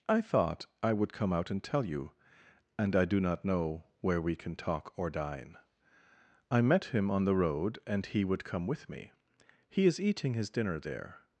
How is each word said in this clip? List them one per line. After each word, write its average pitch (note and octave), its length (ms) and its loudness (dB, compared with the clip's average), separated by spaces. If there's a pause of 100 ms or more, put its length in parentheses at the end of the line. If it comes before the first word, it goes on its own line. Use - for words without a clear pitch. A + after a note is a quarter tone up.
I A3 140 2
thought E2+ 440 0 (180)
I A2+ 100 2
would G#2 200 0
come G2 180 0
out F2 200 0
and G2 120 -4
tell C#3 220 -2
you; D2 260 -6 (680)
and G2 180 0
I F#2 100 6
do G2 140 2
not F2+ 260 0
know E2 380 0 (180)
where F2 200 2
we E2 140 0
can E2 200 -8
talk - 420 -6
or F2 120 -2
dine. D2 480 -8 (920)
I A#2+ 120 4
met D3 240 4
him G2+ 240 0
on G2 160 2
the F#2+ 100 4
road, F2 520 2
and G2 180 -2
he G2+ 200 0
would F#2 180 -2
come F2+ 240 -4
with C#3+ 220 -6
me. - 220 -12 (580)
He F#3+ 160 2
is F3 140 4
eating F#3+ 340 0
his A2+ 160 -2
dinner G2 300 -2
there." B1+ 380 -8 (240)